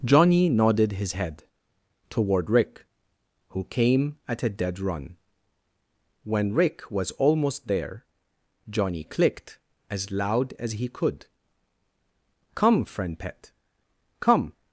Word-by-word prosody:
Johnny 175 Hz, +7 st, +7 dB
nodded 110 Hz, -3 st, +4 dB
his 100 Hz, -1 st, -3 dB
head 90 Hz, -5 st, -6 dB, 0.7 s
toward 100 Hz, -6 st, 0 dB
Rick, -, -, +2 dB, 0.6 s
who 95 Hz, 0 st, -5 dB
came 130 Hz, +5 st, +2 dB
at 120 Hz, -2 st, -5 dB
a 120 Hz, -, +2 dB
dead 90 Hz, -3 st, -4 dB
run. 90 Hz, -3 st, -5 dB, 1.1 s
When 105 Hz, -1 st, -1 dB
Rick 170 Hz, +3 st, +1 dB
was 95 Hz, -4 st, -2 dB
almost 145 Hz, -1 st, +1 dB
there, -, -, -3 dB, 0.6 s
Johnny 95 Hz, -7 st, -2 dB
clicked -, -, -1 dB, 0.3 s
as 100 Hz, 0 st, -4 dB
loud 105 Hz, +6 st, -1 dB
as 115 Hz, -1 st, -5 dB
he 120 Hz, +4 st, -4 dB
could, 125 Hz, -, -3 dB, 1.3 s
"Come, -, -, +4 dB
friend 85 Hz, -3 st, -7 dB
pet! 95 Hz, -1 st, -12 dB, 0.7 s
Come!" -, -, +4 dB
105 Hz, 115 wpm, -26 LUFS, 95-125 Hz, 1.3 s, Johnny